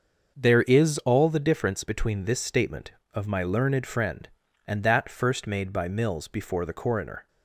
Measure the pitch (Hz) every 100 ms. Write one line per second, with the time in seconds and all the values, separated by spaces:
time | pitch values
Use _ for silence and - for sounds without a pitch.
0 | _ _ _ - 123 120 - 127 160 147
1 | - 123 160 156 147 156 98 95 - 110
2 | 117 104 95 123 - 131 110 - - _
3 | _ 107 101 98 90 104 135 135 127 120
4 | 104 71 - _ _ _ - 104 110 120
5 | - - 123 120 - 101 95 98 90 101
6 | 117 82 - 107 - 90 85 - 120 110
7 | 76 - _ _